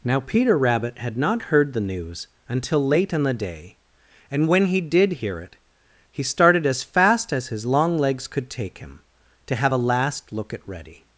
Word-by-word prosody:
Now, 130 Hz, +2 st, +1 dB
Peter 220 Hz, -, +2 dB
Rabbit 120 Hz, -2 st, 0 dB
had 120 Hz, -2 st, -7 dB
not 220 Hz, -, 0 dB
heard 145 Hz, -3 st, +2 dB
the 115 Hz, -, -2 dB
news 90 Hz, -4 st, -7 dB, 0.2 s
until 130 Hz, +4 st, -1 dB
late 170 Hz, +7 st, +1 dB
in 155 Hz, -3 st, 0 dB
the 135 Hz, -1 st, +1 dB
day, 90 Hz, -9 st, -9 dB, 0.5 s
and 150 Hz, +3 st, +1 dB
when 185 Hz, +4 st, +4 dB
he 190 Hz, +1 st, +1 dB
did 180 Hz, +4 st, +3 dB
hear 100 Hz, -, -6 dB
it, 90 Hz, +2 st, -17 dB, 0.5 s
he 140 Hz, -, -7 dB
started 170 Hz, +5 st, +5 dB
as 130 Hz, -2 st, 0 dB
fast 225 Hz, +4 st, +3 dB
as 130 Hz, -3 st, -3 dB
his 110 Hz, -1 st, -8 dB
long 155 Hz, +6 st, +2 dB
legs 135 Hz, -2 st, -1 dB
could 135 Hz, -2 st, -6 dB
take 95 Hz, -8 st, -9 dB
him -, -, -18 dB, 0.4 s
to -, -, -3 dB
have 135 Hz, +2 st, +1 dB
a 130 Hz, -, +1 dB
last 125 Hz, +3 st, -1 dB
look 110 Hz, 0 st, -8 dB
at -, -, -11 dB
Reddy. 90 Hz, -4 st, -15 dB
135 Hz, 200 wpm, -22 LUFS, 120-160 Hz, 0.5 s, started